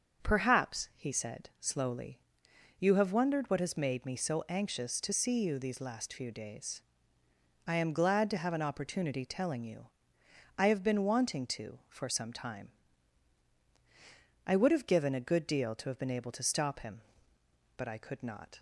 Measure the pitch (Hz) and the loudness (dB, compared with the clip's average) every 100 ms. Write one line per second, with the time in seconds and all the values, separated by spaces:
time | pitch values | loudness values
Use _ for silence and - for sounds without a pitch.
0 | _ _ - 214 214 226 - - - _ | _ _ 2 4 6 4 4 -6 -8 _
1 | 147 - 120 123 - _ - - 127 120 | -4 -4 -4 -10 -14 _ -6 -2 -2 -4
2 | 123 131 _ _ _ - - _ 190 190 | -10 -14 _ _ _ -20 -20 _ 4 6
3 | 190 214 269 277 254 185 175 - 139 127 | 6 4 2 2 0 0 0 0 0 -2
4 | 135 127 - 160 - 180 202 - 123 - | -4 -4 -2 -2 -2 -4 -4 -4 -4 -4
5 | - 196 240 240 190 139 131 120 131 113 | -2 -2 0 0 0 -2 -4 -6 -8 -8
6 | - - 123 110 107 107 - - _ _ | -10 -8 -8 -8 -10 -10 -10 -12 _ _
7 | _ _ _ _ _ _ - 170 165 151 | _ _ _ _ _ _ -2 0 0 4
8 | 175 202 214 202 175 165 151 - 139 - | 4 4 2 0 0 0 -2 -2 -4 -2
9 | 165 131 127 - 185 123 113 110 - _ | -2 -2 -6 -4 -2 -2 -6 -12 -16 _
10 | _ _ _ - - - 202 208 196 214 | _ _ _ -20 -14 2 4 4 2 2
11 | 196 233 247 143 127 - 107 127 _ - | 4 4 2 0 -4 -6 -8 -14 _ -8
12 | 131 - 113 120 123 101 101 _ _ _ | -4 -2 -4 -6 -8 -8 -14 _ _ _
13 | _ _ _ _ _ _ _ _ _ - | _ _ _ _ _ _ _ _ _ -20
14 | - - _ _ - 190 254 330 - 175 | -20 -20 _ _ 2 6 6 4 4 4
15 | 143 131 123 170 151 147 113 110 139 127 | 4 -2 2 0 2 0 0 -2 -6 -4
16 | 131 123 120 - 123 - 143 - 117 107 | -2 -2 -6 -4 -2 0 -2 -4 -12 -14
17 | - _ _ _ _ _ _ - 120 110 | -20 _ _ _ _ _ _ -8 -6 -6
18 | - 135 120 104 82 - | -8 -8 -6 -8 -14 -18